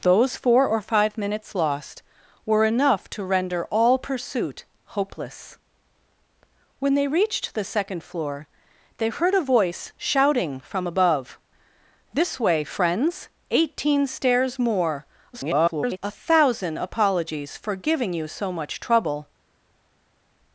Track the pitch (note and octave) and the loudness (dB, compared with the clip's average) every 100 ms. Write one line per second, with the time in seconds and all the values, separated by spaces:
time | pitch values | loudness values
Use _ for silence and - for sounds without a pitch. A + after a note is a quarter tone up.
0 | F3+ F#3+ B3+ - B3+ A#3 C4+ A3 - A3 | 6 4 4 2 2 4 4 0 0 0
1 | G#3+ G#3+ G3+ G#3 - F#3+ D#3 C#3+ - - | 0 -2 -4 -4 -4 -2 0 -2 -6 -20
2 | _ _ _ _ - G#3+ A3 A#3 C#4 G3+ | _ _ _ _ 0 2 4 4 2 2
3 | - - F#3 F#3+ F#3 F3 - G#3+ A#3 B3+ | -2 -8 0 0 0 -2 -2 2 4 2
4 | - C4 - B3+ E3 - - _ _ - | 0 -6 -4 -4 -4 -6 -18 _ _ -6
5 | G3 - C3 - - - _ _ _ _ | -4 -6 -10 -10 -20 -20 _ _ _ _
6 | _ _ _ _ _ _ _ _ C#4 C#4 | _ _ _ _ _ _ _ _ 0 2
7 | C#4+ D#4 G#4+ - - A3 F#3+ A3 F#3+ F3+ | 2 0 0 -2 -6 -6 -4 -4 -4 -8
8 | - F3 D3+ C#3+ D3+ _ _ _ _ - | -6 -6 -4 -6 -12 _ _ _ _ -4
9 | A3+ - F4 F#4+ C4 B3 F3+ - - _ | -4 0 2 2 4 2 2 -4 -14 _
10 | - C4+ C#4+ C4 E3 C3 - G3 F3+ E3+ | -4 2 2 2 -2 -6 -6 -4 -2 2
11 | F3+ D3 B2+ - _ _ _ _ _ _ | 2 2 -2 -20 _ _ _ _ _ _
12 | _ C4 F4 - G#3+ D#3 D3+ - F3 F#3 | _ -2 -2 0 2 2 -2 0 0 2
13 | D4+ - - _ _ B3+ D#4+ - D4 C#4+ | 0 -2 -20 _ _ 0 0 -2 0 2
14 | C#4 - B3+ B3 C4 B3 A#3+ G3+ E3+ C#3+ | 0 0 0 2 0 0 0 2 0 -2
15 | - _ _ - D3+ D#3 E3+ D#3 B3 F#3+ | -8 _ _ -10 -2 2 2 0 -4 -4
16 | G3+ - - D#4+ C#4+ A#3 F3 D3+ - - | -8 -10 2 4 4 2 -4 -4 -6 0
17 | G3+ F#3 E3 D3+ C#3+ - - F#3+ D4 D#4 | 0 0 -2 -6 -8 -8 -8 -4 -2 -2
18 | G#3+ E3+ D#3 - F#3+ F3 D3+ - - A#3 | -2 -2 -6 -6 -4 -4 -6 -8 2 2
19 | F3 D3 D3+ _ _ _ _ _ _ _ | 2 -4 -8 _ _ _ _ _ _ _
20 | _ _ _ _ _ | _ _ _ _ _